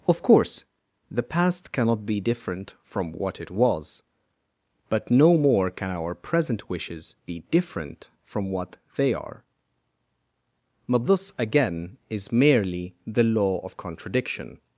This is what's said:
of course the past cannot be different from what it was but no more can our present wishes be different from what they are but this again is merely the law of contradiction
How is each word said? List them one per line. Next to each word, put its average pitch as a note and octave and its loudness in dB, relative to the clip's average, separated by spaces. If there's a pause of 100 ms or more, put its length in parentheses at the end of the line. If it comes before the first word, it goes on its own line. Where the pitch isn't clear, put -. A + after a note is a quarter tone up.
of E3 2
course - 4 (440)
the A#2+ -2
past F3 -2
cannot A2+ 0
be G#2 -2
different F#2+ -4
from F2 -6
what F#2 -6
it E2+ -12
was F#2+ -2 (840)
but G#2+ 0
no D#3 6
more A#2 4
can F#2 -6
our F2 -4
present - -4
wishes E2+ -8 (100)
be E2+ -8
different B2 -2 (140)
from G2 -6
what F2+ -6 (180)
they C#3 0
are - -10 (1500)
but B2 0
this F#3 0
again G#2 -2 (120)
is G#2 -8
merely G#2 2 (100)
the A#2 0
law G#2 2
of - -12
contradiction F2 -6 (180)